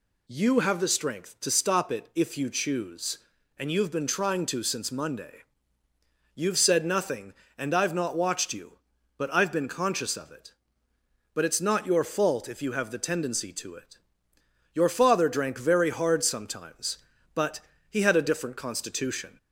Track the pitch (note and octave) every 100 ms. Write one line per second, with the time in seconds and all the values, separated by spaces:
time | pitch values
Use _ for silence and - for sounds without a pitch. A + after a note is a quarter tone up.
0 | _ _ _ B2+ A3 C4 F#3+ F3+ F3+ -
1 | D3 G2+ - - C3+ - - F#3 E3 A2+
2 | - E3 D#3+ - B2+ - - C3+ F#2+ E2+
3 | - - _ _ _ - C#3 E3+ F#3+ D#3+
4 | C#3+ - G3 F#3 D#3 B2+ G#2+ A#2+ G#2 C3
5 | D#3 A#2+ E2 - _ _ _ _ _ _
6 | _ _ _ - F3 F3+ - E3+ D#3+ F#3+
7 | F3+ A#2+ G2 - _ - C#3 F3 G3 F3
8 | E3+ D#3 F3+ F3+ - G#2 E2 - _ _
9 | _ _ C#3 E3 F#3+ D#3+ C3+ - F#3+ F3+
10 | A#2+ G#2 D#2 D2 - _ _ _ _ _
11 | _ _ _ D#3 D#3 - G3 G#3+ F3+ E3+
12 | D3 - G3+ B2 - A#2 C#3 C3+ A2+ A#2+
13 | - F3 C#3+ A2 G2 F2+ F#2 E2+ _ -
14 | _ _ _ _ _ _ _ D3+ E3+ -
15 | B3+ G#3+ D#3 C3 C3+ A#2+ B2+ F3 E3 C3+
16 | E3 E3 - A2+ G#2 G#2 E2 - - -
17 | _ _ _ - D3+ - _ _ _ G#3+
18 | G3+ E3 D3 D3 B2 B2+ C3 A2+ A2+ -
19 | C3 - - - _